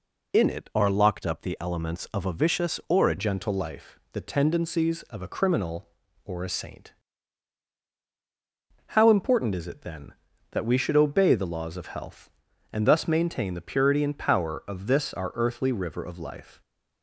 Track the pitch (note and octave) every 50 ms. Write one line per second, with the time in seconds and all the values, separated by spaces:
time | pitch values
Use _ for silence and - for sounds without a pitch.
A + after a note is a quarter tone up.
0 | _ _ _ _ _ _ - G#3+ A#3+ - C2+ D#2 - - _ G#2+ G#2 G2+ G2 G2+
1 | G#2 G#2+ - - - F2 D#2+ - - F#2+ E2+ - E2+ F2 F2 E2 E2 E2 E2+ -
2 | - - - G2+ E2+ F#2 E2+ E2+ D3 E3+ - - F3 E3+ - - _ _ F3 F#3+
3 | D3+ F#2+ D#2+ - - G#2 G2 F#2+ - A2 G2 F#2+ F2 D#2 D2 - - - - _
4 | _ _ - G#2 - - - C#3+ C#3 D#3 D#3+ E3+ E3+ - - E3 D#3+ E3 E3 E3
5 | - _ - G2 F2+ - - - F#3+ F#3+ F3 A#2+ F#2 E2+ E2 E2+ - _ _ _
6 | _ _ _ _ _ - F#2 F2 F2+ F#2 - - - - D#2+ - - - _ _
7 | _ _ _ _ _ _ _ _ _ _ _ _ _ _ _ _ _ _ _ _
8 | _ _ _ _ _ _ _ _ _ _ _ _ _ _ _ _ _ _ - G#3+
9 | A3+ A3+ A3 G3+ - - B3+ A3+ - A2 F#2+ F2+ D#2+ E2+ - - - F2 D#2+ D2+
10 | C#2+ - - _ _ _ _ _ _ _ - G#2 F#2 A#2 B2 C3 - - D3 D3
11 | D3+ C#3+ C#3+ G3 G3 F3 B2+ F#2+ F#2+ E2+ E2+ E2 E2 E2 F2 F#2 E2+ - - -
12 | - - - - - _ _ _ _ _ _ _ _ _ - G#2+ G#2+ A#2+ D3+ D#3+
13 | - - D#3 E3 E3+ F3 - - G#2+ F#2 F2+ F2 - - - C#3 C3+ C#3 C#3+ D3
14 | D3 C#3+ D3 - - - B2+ G2 E2+ D#2+ D#2 - _ - G2 F#2 G2 G#2+ C3 D3
15 | - - - F#2+ F#2 - - - A#2 A#2+ - - C3 C3 B2 G2 F#2 E2 - F2+
16 | - - F2 F2 D#2 C#2 - - - - - _ _ _ _ _ _ _ _ _